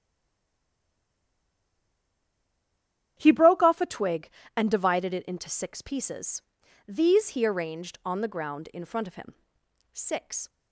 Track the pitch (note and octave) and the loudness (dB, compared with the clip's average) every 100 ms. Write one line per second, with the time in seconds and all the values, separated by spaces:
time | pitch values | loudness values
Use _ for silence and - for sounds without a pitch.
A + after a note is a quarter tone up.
0 | _ _ _ _ _ _ _ _ _ _ | _ _ _ _ _ _ _ _ _ _
1 | _ _ _ _ _ _ _ _ _ _ | _ _ _ _ _ _ _ _ _ _
2 | _ _ _ _ _ _ _ _ _ _ | _ _ _ _ _ _ _ _ _ _
3 | _ _ D4+ C4+ E4 F#4 E4 E4 F4+ - | _ _ 4 8 6 8 4 4 -6 -2
4 | G3 E3 - - - - A3 G3+ F3+ F3+ | -4 -4 -8 -20 -8 -2 0 2 2 2
5 | F3+ F3+ - F3+ - - F#3 - - C#4 | -2 -6 -6 -10 -8 -10 -10 -12 -8 -8
6 | - A3 F#3+ - _ _ _ _ - G3+ | -8 -10 -10 -12 _ _ _ _ -12 0
7 | E4 G4 G#4+ C4 A3+ F#3 E3 D#3+ F3 - | 4 4 2 -2 0 0 -4 -8 -12 -10
8 | F#3 F#3 A3 F#3 D3+ C#3+ D#3+ F3 E3+ A3+ | -6 -4 -4 -4 -6 -8 -10 -12 -8 -8
9 | F#3+ - - _ _ _ _ _ _ - | -8 -12 -18 _ _ _ _ _ _ -14
10 | - D#4 _ - - _ _ | -8 -8 _ -14 -14 _ _